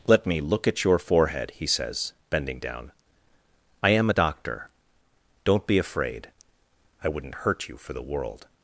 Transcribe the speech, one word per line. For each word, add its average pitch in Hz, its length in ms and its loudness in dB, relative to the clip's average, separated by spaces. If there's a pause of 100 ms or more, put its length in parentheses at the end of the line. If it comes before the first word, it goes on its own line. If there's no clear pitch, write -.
"Let 110 180 6
me 85 160 0
look 82 260 0
at - 160 -2
your 90 160 6
forehead," 73 560 2
he 76 120 -6
says, - 460 -4 (160)
bending 67 300 -4
down. 60 320 -10 (920)
"I 98 80 6
am 110 180 4
a 110 60 2
doctor. 76 560 -2 (760)
Don't 101 220 2
be 101 120 4
afraid. 64 500 -4 (760)
I 80 60 -2
wouldn't 69 260 -6
hurt - 340 -4
you 62 80 -14
for - 160 -14
the 65 80 -8
world." 64 460 -8 (160)